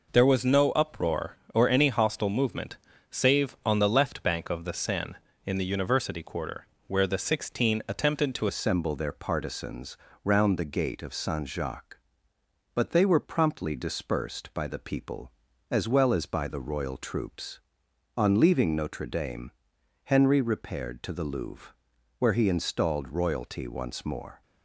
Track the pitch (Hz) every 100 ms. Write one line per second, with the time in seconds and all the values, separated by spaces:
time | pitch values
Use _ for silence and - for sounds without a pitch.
0 | _ 120 131 131 127 143 143 - 156 -
1 | 85 78 85 - - 110 120 127 147 120
2 | 110 - 101 107 131 87 - - _ _
3 | _ - 131 143 135 - 107 104 104 120
4 | 143 - 95 85 - 85 85 - - 95
5 | - - _ _ - 95 92 98 95 127
6 | - 82 - 87 80 - _ _ _ 95
7 | 98 95 - 156 - - 117 110 - 104
8 | 147 151 143 123 104 - 113 90 80 71
9 | 76 - - 80 69 - 57 60 67 -
10 | - - 98 104 104 87 80 90 73 55
11 | 73 - - 78 69 - 71 55 _ -
12 | _ _ _ _ _ _ _ - 117 170
13 | 196 160 - - 156 - 82 76 82 -
14 | - 80 55 - - - 76 69 - 67
15 | - 55 62 _ _ _ _ 113 101 135
16 | 131 92 - 82 71 71 65 73 69 65
17 | - - 55 - - - _ _ _ _
18 | _ - 104 101 170 151 90 78 76 -
19 | 67 82 69 58 62 _ _ _ _ _
20 | - 135 135 143 117 107 - 80 62 62
21 | - 82 76 69 57 52 - _ _ _
22 | _ _ 120 104 104 87 - - 87 73
23 | 65 76 87 69 62 - 64 64 62 -
24 | 78 65 - - _ _